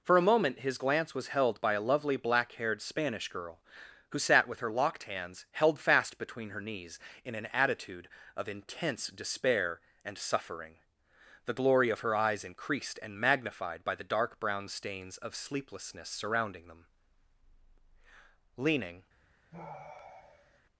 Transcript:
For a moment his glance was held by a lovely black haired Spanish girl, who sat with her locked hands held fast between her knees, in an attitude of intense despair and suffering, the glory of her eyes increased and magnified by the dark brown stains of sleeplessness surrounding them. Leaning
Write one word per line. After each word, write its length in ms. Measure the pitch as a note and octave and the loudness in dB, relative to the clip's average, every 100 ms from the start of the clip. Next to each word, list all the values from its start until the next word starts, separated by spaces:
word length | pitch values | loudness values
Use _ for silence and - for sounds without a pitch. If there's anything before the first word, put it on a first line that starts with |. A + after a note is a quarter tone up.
For 140 | - F3+ | 8 6
a 100 | F3+ | 8
moment 320 | A#3 D#3 B2 | 6 4 0
his 180 | C3+ B2+ | -4 0
glance 360 | C3 D3+ D#3+ | 2 2 0
was 140 | C3+ - | -6 -2
held 340 | C#3+ B2+ G#2+ | 2 2 4
by 120 | A2 | 0
a 80 | G#2 | 2
lovely 360 | A2 D3 C#3+ C3+ | 2 2 2 0
black 360 | A#2 A#2+ A#2+ | 4 2 2
haired 280 | - A2+ G#2+ | -4 -2 -2
Spanish 460 | - - D3+ G#2 - | -4 -2 -2 -2 -6
girl, 340 | F#2+ E2+ E2 _ - - - _ | -6 -8 -12 _ -20 -20 -20 _
who 100 | D3 | -4
sat 280 | - C#3+ A#2 | 6 6 6
with 120 | A#2 | -4
her 120 | A#2 | -2
locked 320 | A2+ D3+ - | 2 0 0
hands 420 | - F#2+ F2+ F#2 - | -8 -6 -6 -10 -12
held 280 | - D#3 D#3 | 4 4 4
fast 380 | - C#3+ A#2 - | 4 4 4 -8
between 320 | A2+ B2 A2 | -10 -8 -8
her 120 | G2+ | -8
knees, 360 | G#2 G2+ E2+ - - - | -8 -8 -12 -16 -18 -14
in 120 | B2+ | -8
an 100 | A2 G#2+ | -8 -4
attitude 640 | B2 C3+ A#2 - F2+ F2 - - | 2 2 2 -4 -12 -14 -20 -12
of 140 | - G#2 | -8 -6
intense 580 | G2+ - - E3 G#2+ - | -8 -10 -6 -4 -4 -8
despair 720 | G2 G2+ - C3 A2+ F2 E2+ _ _ | -8 -8 -2 2 2 0 -4 _ _
and 140 | G2+ G2+ | -14 -10
suffering, 600 | - A2+ - E2 D#2+ D#2+ _ _ _ _ - - | -2 -2 -2 -12 -12 -18 _ _ _ _ -20 -12
the 80 | - | -8
glory 360 | A#2+ C3 C3 A#2+ | 2 6 6 6
of 100 | G#2 | 2
her 160 | A#2 | 0
eyes 280 | G#2+ A2 G#2 | 2 2 0
increased 560 | F#2+ F2+ - C3+ - - | -6 -12 -4 -4 -4 -10
and 160 | G#2+ G2+ | -12 0
magnified 640 | B2 C#3 A2+ - F2+ E2 | 2 2 0 -6 -6 -4
by 100 | G2 | -4
the 100 | F#2+ | -6
dark 360 | F2 G#2+ A#2 - | -2 0 0 -2
brown 280 | G#2+ G2+ G2+ | -2 -2 -6
stains 500 | - G#2+ F#2+ F#2 - | -10 -8 -8 -10 -10
of 180 | A2+ | -10
sleeplessness 760 | - - C#3 C3+ F#2+ - F2+ D#2 | -10 -6 -8 -8 -14 -12 -12 -12
surrounding 580 | - G#2 A2+ A2 F2+ E2+ | -8 0 0 0 -6 -18
them. 200 | E2 E2+ _ _ _ _ _ _ - - - _ - - - - _ _ - | -20 _ _ _ _ _ _ _ -20 -20 -20 _ -20 -20 -20 -20 _ _ -2
Leaning 480 | C#3+ D3 F2+ F2 _ _ _ _ _ E3+ D#3+ D3+ D3+ - - - - _ _ _ _ | 0 0 -2 -12 _ _ _ _ _ -18 -16 -16 -16 -18 -20 -20 -20 _ _ _ _